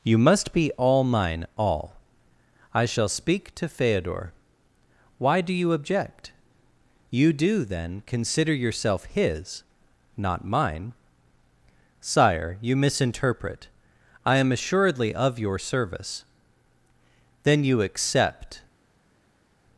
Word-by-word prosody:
You 115 -1 +4
must 200 - +5
be 165 -5 +2
all 130 +1 +4
mine, 100 -10 0
all. - - -2 0.7
I 115 0 +3
shall 115 -3 0
speak 180 - -2
to 170 - -5
Feodor. 105 - -2 0.8
Why 140 +8 +3
do 185 +1 -4
you 175 -2 +1
object? 170 +5 -3 0.8
You 150 +7 +4
do, 175 +4 +1
then, 90 -1 -8
consider 125 +7 0
yourself 110 - -1
his, - - -2 0.5
not - - -4
mine?" 90 +11 -2 1.1
"Sire, 80 +3 +2
you 125 +2 0
misinterpret; 140 -3 -1 0.6
I 125 +2 +5
am 135 -1 +3
assuredly 130 - +1
of 125 0 0
your 100 -4 -3
service." - - -5 1.2
"Then 145 0 +5
you 130 -4 +3
accept?" 95 - 0
125 Hz, 105 wpm, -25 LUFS, 110-150 Hz, 1.2 s, must